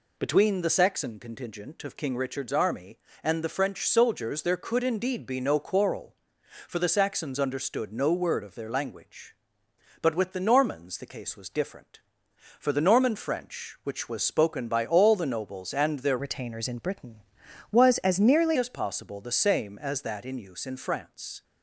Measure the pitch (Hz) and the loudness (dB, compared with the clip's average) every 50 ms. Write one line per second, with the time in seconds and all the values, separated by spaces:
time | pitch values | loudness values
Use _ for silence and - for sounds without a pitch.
0 | _ _ _ _ - - 143 185 214 214 196 185 165 160 - - 180 202 - - | _ _ _ _ -4 2 4 4 4 4 2 0 0 0 2 4 2 2 2 -4
1 | - 123 110 104 - 117 113 107 131 117 104 107 101 131 165 - - 139 - - | -8 -8 -8 -10 -10 -12 -8 -8 -8 -10 -8 -10 -12 -12 -12 -10 -12 -12 -8 -4
2 | 160 139 127 123 131 127 - 143 135 123 139 147 175 185 139 95 90 95 110 _ | -4 -2 0 -2 -2 -2 -4 -6 -4 -2 0 0 0 0 -2 -4 -10 -16 -20 _
3 | _ _ - - - 156 165 165 156 156 - - 190 196 190 - - - - 226 | _ _ -20 -4 -2 -2 0 0 -2 -4 0 0 0 0 0 -4 -4 2 4 4
4 | 240 247 196 - 151 151 143 156 - 180 180 180 - - 233 247 240 254 233 202 | 4 4 2 -2 -4 -4 -4 -2 0 -2 -2 -2 -2 -2 -2 0 0 0 -2 -2
5 | 220 262 262 185 123 107 127 127 127 135 147 147 - - - 196 208 190 135 92 | -2 -2 -4 -4 -4 -6 -4 -2 2 2 2 2 0 2 2 2 2 2 0 -4
6 | 71 - _ _ _ _ _ _ _ _ - - - - - 170 175 170 - 208 | -8 -14 _ _ _ _ _ _ _ _ -20 -20 -18 -6 -2 0 0 2 4 2
7 | 196 196 - - 170 139 131 139 139 131 123 131 - - - 131 110 101 107 120 | 2 2 0 -6 -6 -4 -2 0 0 0 0 -4 -6 -4 -4 -4 -4 -4 -2 0
8 | 135 156 175 180 180 170 151 113 98 98 _ 120 110 110 117 135 147 127 95 85 | 2 2 2 2 2 0 0 0 -2 -6 _ -10 -8 -4 -2 -2 -4 -4 -10 -14
9 | 80 _ - - - - _ _ _ _ _ _ _ _ _ _ _ _ - _ | -20 _ -20 -20 -20 -20 _ _ _ _ _ _ _ _ _ _ _ _ -12 _
10 | - 165 151 170 185 180 - 185 180 208 240 269 269 220 101 80 87 92 - - | 0 2 4 2 0 0 0 -2 4 6 6 6 6 4 -2 -6 -10 -14 -12 -12
11 | 123 - - 120 101 - - 101 95 - _ 151 139 - - 69 - _ - - | -12 -12 -12 -10 -10 -10 -10 -10 -14 -6 _ -2 -2 -2 -6 -20 -20 _ -20 -20
12 | _ _ _ _ _ _ _ _ _ - - _ - 147 131 143 156 180 220 254 | _ _ _ _ _ _ _ _ _ -20 -20 _ -4 0 0 2 4 6 6 6
13 | 254 247 220 - - - 120 90 - - - - - - - _ _ 143 139 - | 4 2 -2 -4 -4 -4 -4 -4 -6 -12 -14 -12 -12 -14 -16 _ _ -8 -6 -6
14 | - - 120 104 - - - - 156 160 - 135 123 113 117 117 117 117 165 175 | -6 -6 -4 -4 -4 0 4 4 4 4 2 -4 -4 0 0 0 2 4 6 6
15 | 202 220 220 180 170 139 120 113 104 95 101 95 92 - - 139 147 156 156 135 | 8 6 6 4 2 0 0 -2 -4 -6 -8 -10 -8 -4 0 0 0 0 0 0
16 | 123 143 135 120 139 - - - 127 120 113 113 113 127 120 120 - 180 - - | 0 0 0 0 -2 -6 -6 -8 -8 -8 -6 -6 -6 -6 -6 -4 -4 -4 -4 -4
17 | - 120 113 107 _ _ _ _ - - - - - _ - 233 254 254 247 - | -8 -16 -16 -18 _ _ _ _ -20 -20 -20 -20 -12 _ 4 6 6 6 4 4
18 | - 190 180 175 202 233 285 320 339 320 320 269 240 - - 139 113 101 - - | 2 0 4 6 6 6 6 6 4 2 2 0 0 -2 -4 -4 -4 -4 -4 -6
19 | 107 95 104 101 98 120 117 - - 208 185 143 110 101 101 - 151 139 143 127 | -10 -8 -10 -8 -6 -4 -2 0 2 2 2 2 0 -4 -10 -8 -6 -4 -6 -4
20 | - 117 107 101 98 131 131 127 95 95 87 - - 135 131 127 - - 165 120 | -4 -6 -6 -6 -6 -8 -8 -8 -10 -12 -14 -12 -10 -10 -10 -8 -4 -4 -4 -4
21 | 85 _ _ - - - - - _ _ _ _ | -4 _ _ -16 -14 -14 -14 -16 _ _ _ _